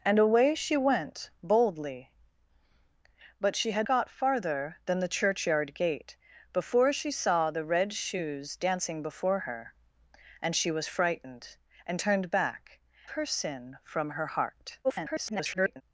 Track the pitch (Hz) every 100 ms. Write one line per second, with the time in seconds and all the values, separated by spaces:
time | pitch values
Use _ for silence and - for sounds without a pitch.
0 | 202 214 220 233 277 311 - 294 262 226
1 | 185 - - _ 170 214 233 156 147 127
2 | 127 _ - _ _ _ _ _ _ _
3 | _ _ - _ 196 - 233 202 220 254
4 | - - 262 269 175 143 143 - - 185
5 | 180 - 202 196 180 151 147 - 175 143
6 | - - _ - - 180 - 247 262 277
7 | 302 - 208 170 156 160 156 170 202 208
8 | - 190 160 143 143 - 180 185 - 160
9 | 151 - 185 190 131 117 117 _ _ _
10 | _ - - - 165 165 175 156 151 -
11 | 175 - 131 123 - - _ - - 180
12 | 208 202 180 196 143 - - - _ _
13 | - - 302 - 165 135 123 135 - 165
14 | 151 147 151 - 123 _ - - 262 220
15 | - 311 - 208 - 185 - 269 _